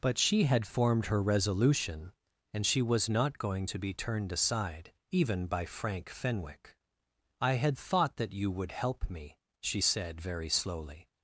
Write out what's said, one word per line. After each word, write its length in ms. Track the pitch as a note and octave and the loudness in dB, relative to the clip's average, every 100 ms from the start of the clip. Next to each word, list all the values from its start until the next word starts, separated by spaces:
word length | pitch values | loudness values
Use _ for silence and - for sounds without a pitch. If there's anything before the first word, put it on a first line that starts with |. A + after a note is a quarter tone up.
But 160 | C3 B2 | 0 2
she 260 | - G#3+ | 2 4
had 240 | D3+ B2 G#2+ | 4 4 2
formed 380 | - A#2+ A#2 | 2 4 4
her 160 | G#2 G#2+ | 2 2
resolution, 880 | G2+ G#2 G#2 F#2+ B2+ D3 - D#2 F2 _ _ _ _ | 4 4 4 4 4 4 0 -8 -12 _ _ _ _
and 120 | G#2 | -4
she 160 | G2+ C3+ | 0 2
was 260 | A#2 A#2 A#2 | 2 2 2
not 300 | G2+ C#3+ - | 2 0 -2
going 300 | G#2+ F#2+ | -2 -2
to 140 | F#2+ G2 | -2 -4
be 140 | G2 | -6
turned 400 | F#2 - A2 G2 | -4 -4 -2 -2
aside, 600 | F2 - A2+ F#2 E2 - _ _ | -2 0 -2 -4 -8 -16 _ _
even 360 | F#3 B2+ F#2 F2+ | 0 2 0 -2
by 180 | F2 | -2
Frank 440 | F2 - A2 F#2+ - | -4 -6 -6 -6 -8
Fenwick; 680 | - B2+ A2 D2+ - - _ _ _ _ _ _ _ | -6 -2 -2 -6 -12 -20 _ _ _ _ _ _ _
"I 140 | B2 | 0
had 220 | B2+ D3 C3+ | 2 0 -2
thought 400 | - F#3 E3 - | 0 2 2 0
that 160 | A2 | -4
you 180 | G2 G2+ | -2 -2
would 200 | F#2 F2+ | -2 -4
help 380 | - B2+ B2+ - | -2 -4 -2 -4
me," 300 | E2+ D2 _ _ _ | -4 -10 _ _ _
she 180 | - G#2 | -4 0
said, 420 | - A2 F2 D#2+ | 0 0 -4 -6
very 280 | F#2 E2+ D#2+ | -6 -4 -2
slowly. 580 | - F#2+ E2+ D#2 D2+ - _ | -4 -2 -6 -8 -14 -20 _